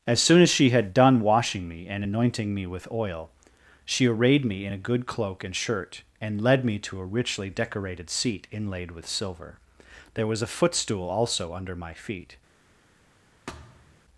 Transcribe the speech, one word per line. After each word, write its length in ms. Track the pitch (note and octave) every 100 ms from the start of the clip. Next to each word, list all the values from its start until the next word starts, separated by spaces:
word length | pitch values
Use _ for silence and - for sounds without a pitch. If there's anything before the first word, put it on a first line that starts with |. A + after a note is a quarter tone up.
| -
As 120 | A#2+
soon 220 | - E3+
as 80 | E3+
she 220 | - C3+
had 240 | A#2+ G2+
done 240 | B2+ C3 B2+
washing 480 | G#2+ A2 A#2 G2 F2
me 180 | E2 F2+
and 160 | G2+
anointing 520 | G2+ G#2+ A#2+ A#2 G#2
me 120 | G2+ F2+
with 240 | F2+ -
oil, 400 | A#2 G#2 E2 E2 _ _ _ _ _
she 220 | - - B2+
arrayed 400 | A2 B2 C#3+ A#2+
me 200 | F#2+ G2+
in 80 |
a 60 | G2
good 300 | G2+ B2 B2
cloak 360 | - G2+ F#2
and 120 | F#2+
shirt 480 | F#2 - G#2+ - - _ _
and 220 | G#2+ G#2
led 240 | A2+ C3+ B2
me 120 | G#2
to 200 | - F#2+
a 60 | F#2
richly 420 | A2 B2 - G2
decorated 600 | F2 A2+ G#2+ F#2+ F#2 E2
seat 360 | - B2+ F#2+ -
inlaid 420 | G#2+ G#2 F#2 F2
with 140 | E2+ -
silver; 520 | - G#2 E2 D2 - _ _ - - -
there 140 | - A2
was 160 | A2
a 120 | A#2
footstool 540 | - F3 - - G#2 F2
also 460 | G2 A#2+ - F2
under 220 | F2+ F#2+ F2
my 180 | E2
feet. 420 | E2 - F#2+ - - _ _ _ _ _ _ _ _ _ _ - - - _ _ _ _